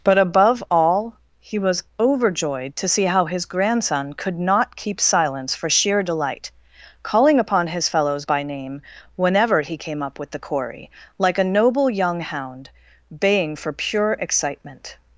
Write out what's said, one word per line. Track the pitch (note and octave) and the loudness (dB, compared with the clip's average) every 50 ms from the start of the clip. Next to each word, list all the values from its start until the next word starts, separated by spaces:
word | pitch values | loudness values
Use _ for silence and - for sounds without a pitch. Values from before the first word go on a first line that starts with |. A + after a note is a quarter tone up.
| _ | _
But | G3+ F#3+ | 4 4
above | G3 F#3+ F3+ E3+ F#3+ G3 A3 B3+ A#3 - _ | 4 4 4 4 4 6 6 4 0 -2 _
all | F3 E3 D#3+ E3 F3+ G3+ A3 A#3 - _ _ _ _ _ | 2 2 4 4 2 0 -2 -6 -12 _ _ _ _ _
he | _ - - G#3 | _ -6 -4 0
was | F#3+ F#3 F3+ F3 - _ _ - | 0 0 0 -2 -6 _ _ 0
overjoyed | A3 C4 C#4+ B3+ B3 G#3 F3 - E3 D3 C#3 B2+ B2+ C#3 - | 2 2 2 2 0 0 0 -2 -4 -4 -4 -4 -6 -8 -8
to | - - | -6 -4
see | F3 - - G3 | -2 0 0 0
how | F3+ F3+ F#3+ F3 | 2 2 2 0
his | C#3+ F3+ F3+ E3+ | 0 -2 -6 -6
grandson | _ - F#3 G3 G#3+ A#3 A#3+ - - D#3 C#3 C#3 F#3 G3 | _ -2 -2 0 0 0 0 0 -2 -2 -2 -4 -6 -10
could | - - G3 F3 E3+ | -8 -6 -6 -4 -2
not | F3 F#3 G3 G#3+ B3+ - - | 0 2 2 2 0 -2 -6
keep | - - G#3 G3 - | -10 -8 -8 -4 -2
silence | - - A3 F3 D#3+ C#3+ C3+ C3+ C3 C3 - | 0 2 2 2 2 0 -2 -6 -6 -8 -8
for | - - D#3 | -6 -4 0
sheer | - - - G3+ G3+ G#3 | 0 0 2 2 0 0
delight, | F#3+ F3 E3 D#3 D3 C3+ A#2+ - - - _ - _ _ _ - - - - _ - | 0 0 -2 -2 -2 -4 -4 -8 -14 -20 _ -20 _ _ _ -20 -20 -20 -20 _ -8
calling | - - G#3+ B3+ D4+ D4+ C4 | 0 4 4 6 6 6 4
upon | G#3+ - G3+ F3+ F3 | 2 2 2 0 0
his | D#3+ E3 F3 D#3 | 0 -4 -4 -4
fellows | - - D#3+ D3 D3 C#3+ C#3+ C#3+ | 0 0 2 2 2 0 -4 -2
by | - D3 C#3+ C#3+ | -2 -2 0 0
name | D3 C#3+ C#3 C3+ C3+ C#3 C#3+ - - - - - - _ | -4 -8 -8 -8 -10 -10 -12 -14 -18 -20 -20 -20 -16 _
whenever | - F3+ F3+ F#3+ G3 A3 A#3 G#3 D#3 | 0 0 2 4 4 4 4 2 2
he | D3 - E3 | 2 -2 -8
came | D3+ - D#3+ D3+ D3 | -10 -8 -8 -6 -4
up | C#3+ C#3 _ - | -6 -6 _ -10
with | C#3+ - | -10 -10
the | - D3 | -10 -12
quarry, | - - D#3 C#3 B2+ A#2 - - - - - - - - _ | -8 -4 -4 -4 -4 -4 -8 -14 -18 -20 -20 -20 -20 -20 _
like | - F#3 F#3 F3+ | 0 0 2 2
a | - F#3+ | 2 0
noble | F#3 F#3+ G3+ A3 B3+ A#3 C#4 C#4 C4 | 2 2 4 4 4 4 4 2 2
young | G#3+ F#3+ F#3 F3 F3 E3+ | 2 2 0 0 0 -2
hound, | D#3+ - E3 C#3+ C3+ C3 B2+ C3 C3+ - _ _ _ _ _ _ _ _ D#3 D3+ | -6 -6 -6 -8 -8 -8 -12 -14 -18 -20 _ _ _ _ _ _ _ _ -6 0
baying | - G3 G3+ G3+ E3+ D3+ D3+ | 2 2 2 2 0 -2 -6
for | - - D#3 C#3+ | -6 -8 -8 -6
pure | - - - - G#3 G#3 G#3+ A3 - | -6 -8 -4 -2 0 0 0 -2 -4
excitement. | - - D#3 D3 - C#3+ C#3+ _ _ C#3+ C3+ - - - - _ _ _ _ | -4 -2 -2 -2 -2 -2 -6 _ _ -20 -18 -16 -18 -20 -20 _ _ _ _